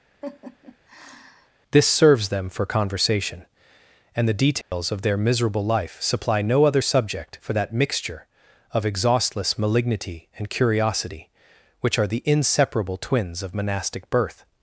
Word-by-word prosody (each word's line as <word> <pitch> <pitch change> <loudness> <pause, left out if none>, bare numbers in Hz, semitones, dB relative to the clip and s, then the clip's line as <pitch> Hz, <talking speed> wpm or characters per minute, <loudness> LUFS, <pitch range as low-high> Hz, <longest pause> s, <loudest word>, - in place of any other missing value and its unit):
This 145 0 +7
serves 140 -10 +6
them 95 -2 -4
for 100 +2 -4
conversation; 100 -3 -1 0.7
and 120 -1 +1
the - - +2
details 100 - -1
of 105 -2 -5
their 100 -1 0
miserable 110 -1 0
life 110 -6 -2
supply 105 -2 0
no 130 +8 +4
other 140 -3 +3
subject 125 -7 -1
for - - -5
that 105 +1 -2
mixture 140 +4 -2 0.5
of 115 -2 -1
exhaustless 105 -1 +1
malignity 105 -6 -2
and 105 0 -8
curiosity, 110 -4 -1 0.5
which - - +1
are 105 - +2
the 115 +5 -4
inseparable 135 -9 +2
twins 100 -8 -3
of 95 -1 -9
monastic 100 -3 -4
birth. - - -2
110 Hz, 130 wpm, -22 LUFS, 100-120 Hz, 0.7 s, This